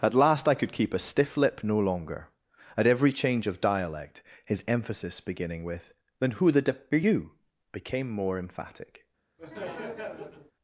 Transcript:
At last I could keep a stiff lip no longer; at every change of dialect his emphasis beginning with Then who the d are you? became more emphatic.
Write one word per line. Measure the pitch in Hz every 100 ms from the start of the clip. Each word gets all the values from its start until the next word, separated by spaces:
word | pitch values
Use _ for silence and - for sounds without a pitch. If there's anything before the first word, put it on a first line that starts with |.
At | 110
last | 123 147 151 151
I |
could | 135 120
keep | - 107
a | -
stiff | - - - -
lip | 139 -
no | 107 107
longer; | 98 90 78 76 - _ _ _ -
at | - 113
every | 123 143
change | 135 135 123
of | 104 87
dialect | 104 98 87 76 73 - - - -
his | 101
emphasis | - 120 110 107 90 -
beginning | - 90 85 85
with | 85 85 - _ _ _
Then | 131 107
who | 180
the | 143
d | 135 131 _
are | 151
you? | 196 147 76 _ _ _ _
became | 101 - 127 131
more | 104 95 92
emphatic. | 90 - - - - - _ _ _ _ 165 208 269 247 226 220 208 - - - - _